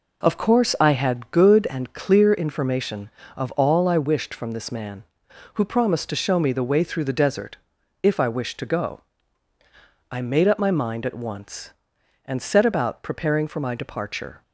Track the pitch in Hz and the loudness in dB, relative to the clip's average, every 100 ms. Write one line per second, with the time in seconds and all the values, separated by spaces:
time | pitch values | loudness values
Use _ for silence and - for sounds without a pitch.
0 | _ _ 170 - - 240 240 - 151 131 | _ _ 0 2 2 4 2 2 2 2
1 | 131 120 117 - 190 214 196 131 127 - | 0 -2 -2 4 6 6 2 -6 -8 -10
2 | - 202 208 208 156 - 131 131 - 104 | 2 4 6 2 -2 -2 -2 -2 -4 -10
3 | 101 _ - - 127 - 139 165 180 170 | -10 _ -20 -8 -6 0 2 4 2 0
4 | 139 156 - - 117 113 - 117 104 101 | 2 -2 -2 -8 -6 -6 -8 -8 -8 -12
5 | - _ _ - - - 202 247 226 165 | -16 _ _ -20 -10 -4 -2 0 2 0
6 | - 143 - 180 147 123 123 147 175 170 | -2 -6 0 2 2 0 0 0 0 -2
7 | 135 131 143 117 107 - _ _ _ _ | -4 0 0 0 -12 -16 _ _ _ _
8 | 196 - 127 117 117 - 107 165 143 - | 0 2 0 -2 -6 -8 -4 -4 -4 -8
9 | _ _ _ _ _ _ _ - _ _ | _ _ _ _ _ _ _ -20 _ _
10 | _ 127 123 139 185 - 196 170 117 113 | _ -8 0 2 4 2 2 2 0 -2
11 | 123 117 117 101 101 - - _ _ _ | -6 -6 -6 -8 -10 -16 -18 _ _ _
12 | _ _ - 127 - 202 233 185 120 - | _ _ -8 -8 2 2 4 0 -2 -4
13 | - 143 160 151 151 156 135 120 - - | -12 -4 -2 0 -2 -4 -6 -6 -8 -8
14 | 104 - 71 - _ | -8 -8 -12 -16 _